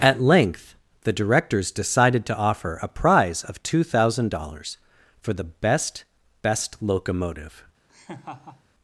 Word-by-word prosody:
At 135 -2 +6
length 130 - +3 0.3
the - - 0
directors 105 -3 +1
decided 125 +3 +3
to 115 - -3
offer 105 -6 -2
a - - -6
prize 85 0 +3
of - - -14
two 165 +1 +1
thousand 115 -6 +1
dollars 75 -5 -9 0.4
for - - -4
the 95 - -8
best 80 -1 -2 0.4
best 110 0 -2
locomotive. 90 -6 -5
105 Hz, 120 wpm, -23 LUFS, 90-120 Hz, 0.4 s, At